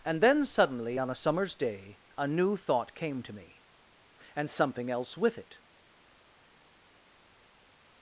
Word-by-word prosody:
And 160 0 -2
then, 280 +5 +7
suddenly, 130 - +2
on 130 0 -2
a 130 - -4
summer's 170 +7 +1
day 100 0 -6 0.2
a 140 0 -1
new 180 +7 +1
thought 190 - -1
came 145 -6 -5
to 120 -4 -12
me, 100 -6 -19 0.7
and 145 0 -3
something 125 -5 0
else 125 0 -3
with 230 0 +1
it. - - -17
145 Hz, 135 wpm, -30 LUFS, 120-180 Hz, 0.7 s, then